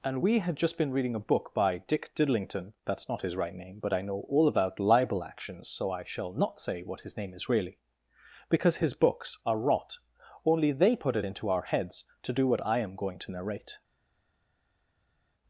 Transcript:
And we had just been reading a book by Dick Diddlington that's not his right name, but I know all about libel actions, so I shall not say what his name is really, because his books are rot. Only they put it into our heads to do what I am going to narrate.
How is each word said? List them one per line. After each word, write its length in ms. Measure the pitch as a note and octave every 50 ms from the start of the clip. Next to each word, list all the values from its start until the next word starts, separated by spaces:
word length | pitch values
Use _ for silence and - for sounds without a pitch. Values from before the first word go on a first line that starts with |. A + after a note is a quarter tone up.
| -
And 200 | C3+ C3 C3
we 180 | D#3 G#3 A#3 A3+
had 160 | F3 F3 D3+
just 220 | - E3+ D#3+ -
been 140 | - D#3+ C#3
reading 220 | B2+ C3+ B2+ B2 A#2
a 120 | G#2+ G#2
book 260 | - C#3 A2+ - - _
by 260 | A2 G2+ F#2+ F2+ F2+
Dick 320 | - - D#3 D3+ - - _
Diddlington 560 | - D3+ C#3 B2+ G#2+ F#2+ - - G2 F2+ G2+ - _ _
that's 240 | - G2 - - -
not 100 | - -
his 160 | - F2+ E2+
right 180 | F#2 F2+ F2 F#2+
name, 260 | F#2 F2+ F#2+ F#2+ G#2+
but 120 | - G2+
I 80 | G2 F#2
know 240 | F#2+ G2+ G2 G2+ - -
all 180 | C#3 D3 D#3+
about 320 | D3 G#2 G#2 F#2+ F#2 - -
libel 420 | G2 G2+ A2+ B2 C3 B2+ G#2 F#2
actions, 460 | E2 D2+ - - - - F#2 E2+ F2
so 240 | - - - A2+ F#2+
I 120 | F#2 F2+ F2
shall 280 | - - - G2+ F2+
not 260 | F#2 A#2 F#3 - -
say 240 | - - - F#2+ F2
what 200 | F2 F#2+ - -
his 160 | - G2 -
name 160 | A2 G#2 F#2+ F2+
is 160 | F#2 - -
really, 300 | B2 A2 F#2 F2 - _ _ _ _ _ _ _ _ _ - - - - -
because 300 | _ - D#3 - F3+ -
his 160 | - E3+ C#3 -
books 460 | _ D#3+ C#3 - - - - - - _
are 120 | A#2+ A2+
rot. 400 | A2 A2+ C#3+ B2+ F2 - - - - _ _ _ _ - - - - _
Only 260 | A#3 E3 E3 D#3 D3
they 240 | C#3 C3 E3+ A3 B3
put 220 | A#3 - C#3 A2+
it 80 | A2
into 260 | F#2+ F#2+ F#2+ - - G#2
our 140 | F#2 F2+
heads 420 | F2 - - B2+ F#2+ F#2+ - - - _ _ _
to 100 | - -
do 140 | B2 C3 C3
what 180 | C3 A#2+ A2 -
I 140 | G#2 A2+ B2
am 160 | A2 F#2+ G2
going 240 | F#2+ G2+ F#2+ F2+ F2
to 120 | - -
narrate. 460 | F#2 F#2 F#2 G#2 G#2 - - - - - _ _ _ _ _ _ _ _ _ _ _ _ _ _ _ _ _ _ _ _ _ _ _ _ _ _ _ _ _ _ _ _ _